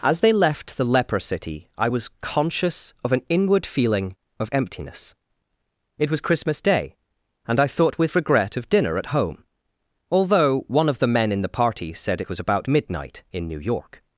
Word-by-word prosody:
As 165 +2 +2
they 225 0 +7
left 175 -8 +1
the 130 - +1
leper 125 -4 +2
city 80 -3 -5
I 110 - +1
was 120 0 -1
conscious 165 +3 0
of 125 - -2
an 130 -1 +3
inward 195 +3 +3
feeling 105 -7 0 0.2
of 110 - -3
emptiness. 135 -2 -4 0.8
It 150 0 0
was 155 -1 0
Christmas 155 -3 +1
day, - - +1 0.5
and 115 +3 +1
I 140 - +5
thought 165 +5 +1
with 165 +1 0
regret 140 - +2
of 125 -1 -6
dinner 210 0 +3
at - - -5
home, - - -2 0.7
although 180 -8 +3
one 155 +4 +3
of 135 -6 0
the 130 - +3
men 115 -3 +2
in 100 0 -1
the 95 - -2
party 115 -7 -1
said - - -1
it - - -7
was - - -5
about 100 +5 -1
midnight 90 - -2
in 90 -2 -6
New 80 -2 -8
York. - - -5
130 Hz, 185 wpm, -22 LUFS, 110-160 Hz, 0.8 s, they